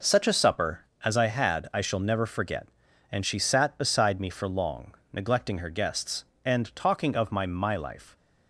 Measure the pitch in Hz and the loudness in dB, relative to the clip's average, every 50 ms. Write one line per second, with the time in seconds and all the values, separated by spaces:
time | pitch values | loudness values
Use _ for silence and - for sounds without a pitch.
0 | - - - 202 - 240 196 - - 107 - - 87 80 80 - _ _ _ _ | 2 4 4 4 4 4 2 6 4 4 4 4 -2 -2 -2 -8 _ _ _ _
1 | - 110 107 120 117 110 107 135 131 95 85 80 87 - - 104 95 - - 95 | -2 0 2 4 2 2 2 0 0 0 0 -2 -4 -4 -4 -4 -2 0 -2 -2
2 | 98 104 113 110 117 107 - - 98 - 76 - - _ _ _ _ _ _ _ | 0 0 0 0 0 -2 -2 -4 -4 -2 -4 -6 -6 _ _ _ _ _ _ _
3 | _ _ - 98 95 - - 101 - - - 131 143 147 - - 139 - - - | _ _ -6 -4 -2 -2 -2 -2 0 2 4 2 2 2 0 -2 -2 0 2 4
4 | 110 104 98 92 98 92 - - 104 98 92 92 90 80 67 60 - 101 - _ | 4 2 2 0 -4 -6 -6 -6 -6 -4 -2 -2 -2 -2 -4 -8 -14 -18 -20 _
5 | _ _ - 98 98 110 123 123 - - 101 87 87 82 82 107 101 82 - - | _ _ -8 -6 -2 0 0 0 0 -4 -4 -4 -6 -6 -4 -2 -2 -2 -2 -6
6 | - - - - - _ _ _ _ 127 127 123 117 - _ - - 185 196 - | -6 -6 -8 -8 -10 _ _ _ _ 0 0 0 0 -4 _ -2 0 0 0 2
7 | - 147 - 117 113 - 104 98 98 92 87 90 98 104 107 87 73 65 - - | -2 0 0 0 -2 0 -2 -2 -2 -2 -2 -2 0 0 0 -2 -4 -8 -10 -14
8 | - - - _ _ _ _ _ _ | -18 -20 -20 _ _ _ _ _ _